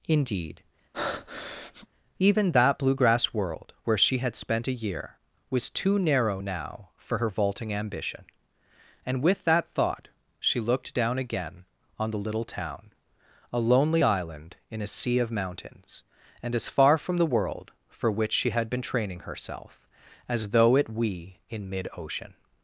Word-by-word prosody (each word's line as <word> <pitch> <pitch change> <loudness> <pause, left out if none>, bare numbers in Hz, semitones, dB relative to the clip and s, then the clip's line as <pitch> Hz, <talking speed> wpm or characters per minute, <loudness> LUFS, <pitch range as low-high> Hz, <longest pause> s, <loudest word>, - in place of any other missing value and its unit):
Indeed, 115 - -1 1.5
even 200 -1 +3
that 125 +2 +4
Bluegrass 130 -4 +4
world 95 -7 -5
where 110 -1 +1
she 130 +6 +5
had 125 -2 -3
spent 115 +1 +2
a 130 - -1
year 105 -7 -7 0.3
was 125 -2 +4
too 200 +1 +1
narrow 125 - +1
now 95 -5 -8
for - - -5
her 115 - -1
vaulting 105 +2 -2
ambition, 105 0 -6 0.8
and 130 0 -3
with 180 +8 +1
that 165 +1 +2
thought - - -2 0.3
she - - +1
looked 120 +3 -2
down 120 +1 0
again 90 -8 -6 0.3
on 110 0 -3
the 105 - -4
little 110 +2 -4
town, - - -8 0.6
a 120 - -2
lonely 130 +8 +3
island 80 -4 -2
in 110 -2 -7
a - - -4
sea 120 +4 +6
of 120 -2 -1
mountains 95 -4 -7 0.4
and 120 0 -5
as 120 - +9
far 140 +3 +5
from 180 +4 -4
the 170 -1 +3
world 115 -9 -3 0.2
for 115 - -2
which 110 +1 -2
she - - +2
had 115 -1 -2
been 125 +2 -4
training 105 -8 -4
herself - - -6 0.5
as 115 -4 +3
though 115 +4 +5
it 140 -5 +1
we 95 -6 -5
in 105 -4 -9
mid 95 -1 -5
ocean. 80 -3 -8
115 Hz, 155 wpm, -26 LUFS, 100-130 Hz, 1.5 s, as